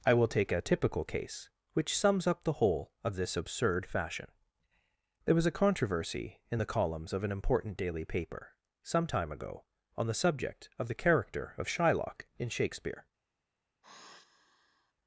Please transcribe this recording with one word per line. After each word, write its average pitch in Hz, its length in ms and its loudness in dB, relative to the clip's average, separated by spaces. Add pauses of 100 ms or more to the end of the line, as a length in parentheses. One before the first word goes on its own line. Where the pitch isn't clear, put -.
I 123 80 8
will 117 140 6
take 104 240 0
a 85 100 2
typical - 420 0
case, - 460 -8 (240)
which - 240 0
sums 202 280 4
up - 180 0
the 160 100 0
whole 85 380 2 (120)
of 101 120 -2
this 90 220 -2
absurd 90 480 -2
fashion. - 420 -6 (1000)
There 170 100 6
was 165 100 4
a 170 60 4
controversy 98 1000 0
in 117 120 0
the 110 60 2
columns 82 480 -2
of 98 120 -2
an 101 60 -2
important 101 460 0
daily 82 280 -4
paper, - 500 -6 (280)
some 165 240 0
time 82 240 -2
ago, 50 320 -10 (320)
on 117 100 -2
the 113 80 -2
subject - 640 -2
of 117 120 -6
the 113 80 -4
character 110 640 2
of - 100 -4
Shylock - 560 0 (140)
in 120 120 -4
Shakespeare. - 580 -4 (2000)